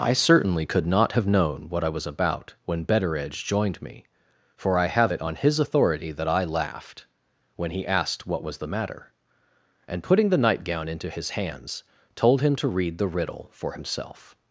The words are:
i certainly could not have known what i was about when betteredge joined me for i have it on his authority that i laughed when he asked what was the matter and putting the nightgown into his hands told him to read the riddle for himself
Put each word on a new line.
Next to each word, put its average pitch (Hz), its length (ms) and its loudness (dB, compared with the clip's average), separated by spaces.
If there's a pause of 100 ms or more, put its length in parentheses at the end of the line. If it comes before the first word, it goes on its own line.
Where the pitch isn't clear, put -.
i 120 120 2
certainly 92 520 4
could 82 220 0
not 110 240 4
have 104 160 2
known 87 420 2
what 85 140 -2
i 80 60 0
was 78 180 -4
about 76 480 -4 (100)
when 82 200 -2
betteredge 80 600 -2
joined 101 380 0
me - 220 -14 (500)
for 92 200 0
i 87 120 4
have 113 260 2
it 87 100 -2
on 80 140 -4
his 147 240 2
authority 82 540 0
that 78 160 -2
i 90 160 2
laughed - 600 -6 (520)
when 85 140 -2
he 90 140 -4
asked 92 400 -2
what 85 200 -4
was 78 160 -8
the 78 80 -6
matter 101 440 -6 (800)
and 87 140 -4
putting 202 260 4
the 185 80 2
nightgown 85 500 0
into 82 220 -6
his - 220 -8
hands 80 520 -6 (320)
told 127 280 4
him 143 140 2
to 147 100 -4
read 90 320 0
the 101 80 0
riddle 85 440 -4
for - 220 -6
himself - 640 -10 (140)